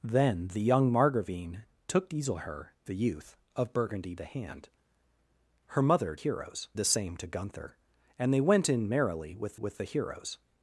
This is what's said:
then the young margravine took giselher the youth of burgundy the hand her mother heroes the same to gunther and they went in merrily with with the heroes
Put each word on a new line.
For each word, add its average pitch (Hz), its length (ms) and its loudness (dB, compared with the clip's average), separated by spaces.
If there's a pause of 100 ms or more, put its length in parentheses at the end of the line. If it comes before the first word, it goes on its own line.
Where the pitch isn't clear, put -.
then 113 440 2
the 98 140 -4
young 127 300 6
margravine 107 720 2 (220)
took 185 220 0
giselher 85 600 -6 (160)
the 95 100 -6
youth 95 420 -2 (180)
of 120 180 -2
burgundy 98 420 -2
the 82 80 -10
hand 76 460 -12 (1000)
her - 140 2
mother 135 340 2
heroes - 640 -6
the 104 80 0
same 90 320 0
to 90 100 -10
gunther 87 500 -8 (400)
and 127 160 0
they 135 80 4
went 185 280 4
in 117 180 2
merrily 92 480 0
with 104 220 -8
with 107 220 -6
the 104 60 -4
heroes - 540 -6 (240)